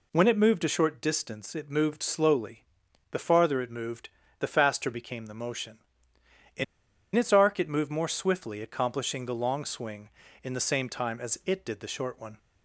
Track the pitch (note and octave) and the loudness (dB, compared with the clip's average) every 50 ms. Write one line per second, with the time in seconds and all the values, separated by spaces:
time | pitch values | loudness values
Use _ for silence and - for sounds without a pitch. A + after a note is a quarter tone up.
0 | _ _ - D#3+ F#3 A#3 A3 G#3 G#3+ A3+ A3 E3 - D3 - - D#3+ D#3 D3 B2 | _ _ 2 4 6 6 6 6 4 4 4 2 0 -2 2 2 2 0 0 -2
1 | - D3+ D3+ - - - A2 G#2+ G2+ - - D#3+ C#3+ C#3+ C#3 D3+ D#3 D#3 D3 - | -2 -2 -2 -2 -6 -8 -12 -12 -12 -10 -10 -10 -10 -4 0 0 0 0 -2 -4
2 | - - - - D#3 D#3 D3+ B2+ G#2+ G#2 A2+ - _ _ _ _ _ _ _ _ | -8 -6 -2 2 4 4 4 4 0 -6 -12 -16 _ _ _ _ _ _ _ _
3 | _ _ - - - - E3+ E3+ E3+ D#3 C#3+ C3 B2 A#2 A#2 A#2 A#2 A#2 A#2 - | _ _ -8 -8 2 4 6 6 6 4 2 -2 -2 -4 -6 -8 -6 -6 -8 -10
4 | - - _ _ _ _ _ _ - - - D#3 C#3+ C#3+ C3 - - C3+ A#2+ B2 | -12 -20 _ _ _ _ _ _ -6 0 4 4 4 4 4 0 -4 -4 -6 -6
5 | - - B2+ A#2 A2+ G#2+ G#2+ A2+ A#2+ A#2+ A#2 - - A2+ A2 _ _ _ _ _ | -10 -8 -10 -10 -10 -12 -10 -8 -8 -8 -6 -8 -10 -12 -14 _ _ _ _ _
6 | _ _ _ _ _ _ _ _ _ _ _ - C3+ _ _ _ _ _ _ _ | _ _ _ _ _ _ _ _ _ _ _ -6 -6 _ _ _ _ _ _ _
7 | _ _ - A#3 A#3 - G#3 G3 G3 G3+ G3+ - E3+ D#3 D3 D3+ D3+ C3+ D3+ D#3 | _ _ 0 0 4 6 6 6 6 6 4 0 -2 0 0 -2 -2 0 -2 -2
8 | E3 D3+ - - - F#3+ F#3 F3+ - A2+ G#2+ G#2 A2 - - - B2+ B2 - C#3 | -2 -2 -4 -2 0 0 0 0 -2 -8 -8 -8 -8 -8 -2 -2 -2 0 0 -2
9 | B2 - - C3 B2+ A#2 B2 A#2 A#2+ B2 C3+ D3 C#3 - - - B2 A2 G#2+ G#2 | -4 -4 -6 -6 -4 -4 -4 -2 -2 -2 -2 -2 -6 -8 -8 -8 -8 -8 -8 -10
10 | G#2 G#2 _ _ - - - - - C3+ B2+ B2+ - - D3+ C3+ C3 A#2 - - | -14 -20 _ _ -20 -20 -20 -12 -8 -6 -4 -4 -2 -2 -2 -2 -2 -4 -6 -4
11 | B2 A2+ A2+ A#2+ B2 A#2 - - _ - F#3+ F#3+ _ - A2 G2+ - G2+ - - | -4 -4 -4 -6 -6 -8 -8 -6 _ -4 -4 -4 _ -8 -8 -8 -8 -10 -6 -6
12 | C3+ B2+ A#2+ _ A2+ A2 G#2+ _ _ _ _ _ | -6 -8 -8 _ -14 -16 -16 _ _ _ _ _